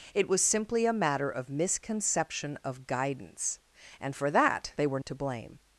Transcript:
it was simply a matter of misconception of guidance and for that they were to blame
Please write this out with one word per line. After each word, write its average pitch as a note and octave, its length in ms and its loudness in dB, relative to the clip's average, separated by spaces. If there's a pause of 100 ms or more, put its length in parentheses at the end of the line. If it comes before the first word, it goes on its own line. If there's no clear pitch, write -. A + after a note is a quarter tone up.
(120)
it G3+ 140 2
was F#3 140 4
simply A3 440 2
a A3+ 80 4
matter C#3+ 360 2
of B2+ 200 -4
misconception D#3+ 1120 -2
of C3 240 -8
guidance C3 720 -4 (400)
and C#3 160 -4
for C#3+ 160 0
that - 440 2
they D3 120 2
were C3+ 180 -2
to - 100 -8
blame C3 460 -6 (180)